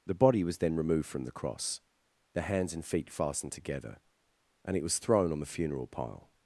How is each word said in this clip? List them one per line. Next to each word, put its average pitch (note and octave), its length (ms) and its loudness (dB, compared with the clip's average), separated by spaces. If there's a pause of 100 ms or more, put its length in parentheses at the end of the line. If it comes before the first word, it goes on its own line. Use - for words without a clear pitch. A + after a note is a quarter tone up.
The F#2+ 80 0
body A#2+ 280 8
was E2+ 140 -2
then E2 180 2
removed D#2+ 300 2
from C2+ 200 -6
the B1 60 -10
cross, - 480 -6 (540)
the F2 80 -2
hands F#2 320 -2
and E2 100 -8
feet E2 260 -2
fastened D2 420 -4
together, B1+ 500 -8 (640)
and F#2+ 100 -2
it D#2+ 80 0
was E2+ 140 -2
thrown G2 340 4
on D2+ 80 -2
the D2 120 -8
funeral C#2+ 360 -2
pile. A1 440 -10 (140)